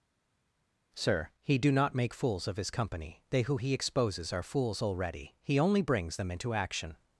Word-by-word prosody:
Sir, -, -, 0 dB
he 140 Hz, -2 st, +3 dB
do 145 Hz, +3 st, +5 dB
not 135 Hz, +1 st, +4 dB
make 120 Hz, -2 st, 0 dB
fools 105 Hz, -, -1 dB
of -, -, -4 dB
his -, -, -2 dB
company; 80 Hz, 0 st, -5 dB
they 130 Hz, -2 st, +4 dB
who 140 Hz, +3 st, 0 dB
he 135 Hz, +3 st, -1 dB
exposes 110 Hz, -, 0 dB
are 90 Hz, -1 st, -2 dB
fools 115 Hz, -5 st, -1 dB
already: 90 Hz, -8 st, -4 dB
he 140 Hz, -1 st, +2 dB
only 200 Hz, +6 st, +5 dB
brings 110 Hz, -, 0 dB
them 95 Hz, -3 st, -4 dB
into 100 Hz, +7 st, -4 dB
action.' 90 Hz, -6 st, -2 dB
115 Hz, 185 wpm, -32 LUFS, 90-135 Hz, -, do